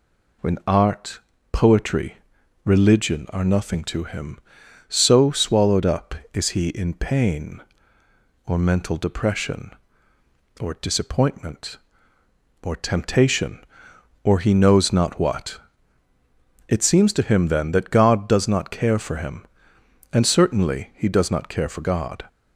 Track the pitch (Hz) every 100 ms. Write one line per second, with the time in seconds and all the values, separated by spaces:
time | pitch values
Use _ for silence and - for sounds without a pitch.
0 | _ _ _ _ - 87 - 98 104 -
1 | - - _ _ _ - 117 107 - -
2 | - - _ _ _ _ - 98 98 110
3 | - 78 65 95 92 101 - 87 78 85
4 | 82 87 73 71 _ - - - _ -
5 | - 123 139 143 - 110 104 98 90 -
6 | - - - - - 98 85 - 87 -
7 | - 139 113 76 78 87 - _ _ _
8 | _ _ _ _ - 87 87 90 - 80
9 | 87 - 107 98 - - - - _ _
10 | _ _ _ _ _ _ 92 - 92 -
11 | - - 139 - 82 69 - - _ _
12 | _ _ _ _ _ _ 92 82 - 92
13 | - 127 131 - 60 - _ - - -
14 | _ _ 104 95 104 98 95 98 90 92
15 | 82 - 78 - - - _ _ _ _
16 | _ _ _ _ _ _ - 113 - 170
17 | 208 - - 104 85 78 78 92 - 110
18 | 113 110 104 101 - 101 - - 117 107
19 | - 80 78 - - _ _ _ _ _
20 | _ 120 117 - 180 110 85 67 - _
21 | 107 95 90 82 - - 78 - 82 87
22 | 65 - - _ _